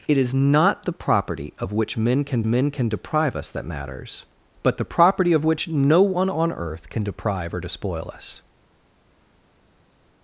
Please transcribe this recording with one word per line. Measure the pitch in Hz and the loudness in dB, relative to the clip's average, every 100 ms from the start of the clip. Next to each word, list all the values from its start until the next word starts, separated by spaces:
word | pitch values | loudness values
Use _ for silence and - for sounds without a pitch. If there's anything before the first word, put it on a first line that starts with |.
| - | 2
It | 139 | 2
is | 123 | 2
not | 135 139 147 180 - | 2 4 4 4 0
the | - | -6
property | - - 107 - 76 71 - | -4 0 0 0 -6 -6 -8
of | 98 | -4
which | 104 110 113 | -2 -2 0
men | 113 131 | 0 0
can | 139 123 | 0 0
men | 110 120 143 | 2 2 0
can | 143 120 | 0 -2
deprive | 107 - 156 151 | -2 -2 0 0
us | 76 - | -2 -8
that | - | -8
matters, | 65 73 69 65 - - - _ _ _ | -6 -8 -8 -10 -10 -12 -14 _ _ _
but | 135 - | -2 -2
the | |
property | - - 175 190 175 | -4 4 4 6 4
of | 160 | 4
which | 156 160 - | 2 0 -2
no | 156 139 165 | 2 4 6
one | 196 180 190 | 4 2 -2
on | 160 165 | 0 -2
earth | - 82 78 - | -2 -6 -6 -6
can | - | -4
deprive | 101 - 113 95 87 | -4 -2 -4 -2 -4
or | 90 | -6
despoil | 87 - 98 82 85 | -8 -6 -6 -6 -8
us. | - - - _ _ _ _ _ _ _ _ _ _ _ _ _ _ _ _ _ _ | -12 -16 -16 _ _ _ _ _ _ _ _ _ _ _ _ _ _ _ _ _ _